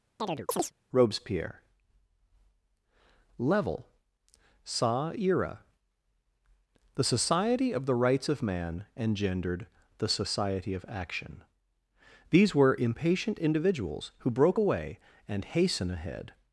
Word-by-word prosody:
Robespierre. 125 -5 +1 1.8
Level. - - 0 0.8
Ça 130 +8 -1
Ira. 190 -3 0 1.4
The - - +1
Society 215 - +3
of 135 - -3
the 130 -3 +2
Rights 130 +4 +2
of 150 -5 -1
Man 90 -3 -4
engendered 95 -6 -2 0.3
the - - -2
Society 95 -2 -1
of 95 - -7
Action. - - -8 0.9
These 185 +4 +7
were 135 -2 +6
impatient 165 - 0
individuals 160 +5 0
who 135 - -1
broke 155 - +4
away 180 - 0 0.3
and 100 -2 -5
hasten 170 - +1
ahead. 90 -3 -9
130 Hz, 95 wpm, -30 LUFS, 100-170 Hz, 1.8 s, These